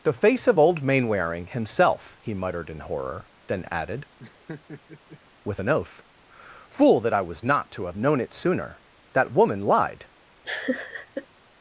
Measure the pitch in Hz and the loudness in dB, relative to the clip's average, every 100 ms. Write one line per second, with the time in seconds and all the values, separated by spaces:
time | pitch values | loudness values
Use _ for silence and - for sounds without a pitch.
0 | 160 139 208 262 - 185 156 175 135 135 | -2 2 2 4 2 6 6 4 0 2
1 | 120 101 85 85 87 120 110 - 175 - | 2 0 -2 -4 -6 -6 -4 2 2 2
2 | - - - 98 92 87 80 80 76 78 | -8 -14 -8 -6 -4 -6 -10 -12 -8 -6
3 | 65 87 - _ - 98 - 82 78 120 | -6 -10 -14 _ -8 -6 -4 -6 -6 -8
4 | - _ 226 _ - 151 _ 147 _ 156 | -12 _ -20 _ -16 -16 _ -20 _ -20
5 | _ 151 _ _ 101 101 98 147 82 - | _ -20 _ _ -8 -4 0 0 -2 -14
6 | _ _ _ - - - - - 285 147 | _ _ _ -20 -20 -20 -18 4 6 6
7 | 110 104 87 82 120 143 - - 90 87 | 4 0 -2 -4 0 0 0 -8 -8 0
8 | 131 143 107 - 170 147 65 - _ _ | 0 2 -2 -2 -2 -2 -4 -12 _ _
9 | _ 135 123 135 220 101 104 208 87 - | _ 0 2 4 2 2 2 2 0 -4
10 | - _ _ _ - - - 254 - - | -20 _ _ _ -12 -8 -4 -6 -8 -16
11 | - - - _ _ _ | -12 -14 -14 _ _ _